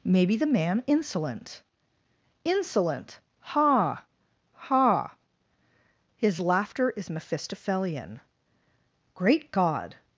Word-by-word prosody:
Maybe 185 +3 +4
the 305 +7 +1
man 220 - +1
insolent." 295 +1 -2 0.8
"Insolent! 370 +2 -1 0.2
Ha! 295 -2 +2 0.5
ha!" 260 -2 +2 1.0
His 205 -6 0
laughter 200 +8 +1
is 200 -5 -8
Mephistophelian. 165 - -5 0.9
"Great 275 - +2
God! 175 -6 0
205 Hz, 75 wpm, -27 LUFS, 180-275 Hz, 1.0 s, Maybe